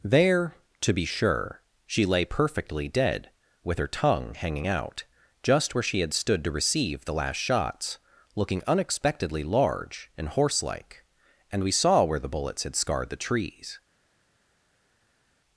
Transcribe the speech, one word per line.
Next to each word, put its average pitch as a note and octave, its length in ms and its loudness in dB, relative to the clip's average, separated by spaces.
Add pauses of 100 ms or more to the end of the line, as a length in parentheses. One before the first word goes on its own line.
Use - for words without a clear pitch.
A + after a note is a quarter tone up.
There, E3+ 520 4 (260)
to - 120 4
be F2 120 2
sure, D2 560 0 (240)
she G#2 220 2
lay F2+ 180 4
perfectly D#2 640 -2
dead, B2 420 0 (340)
with F2 140 -2
her D2 100 0
tongue C#2 460 0
hanging D#2 340 -4
out, F2+ 380 -4 (400)
just C#3 320 2
where B2 100 -2
she - 180 -2
had D#2+ 120 -2
stood F#2 300 0
to D#2+ 80 -2
receive D2 540 -2
the D2+ 100 -4
last C#2 220 -2
shots, - 600 -4 (380)
looking F#2+ 320 0
unexpectedly C3+ 760 -2
large F2+ 720 -2
and D#2 140 -6
horse - 320 0
like, - 420 -10 (480)
and G2 120 0
we F#2+ 80 2
saw E3 320 4
where D#2 160 0
the C2+ 100 -6
bullets C#2+ 340 -4
had C#2 120 -8
scarred B1+ 340 -2
the - 60 -6
trees. - 640 -6 (1800)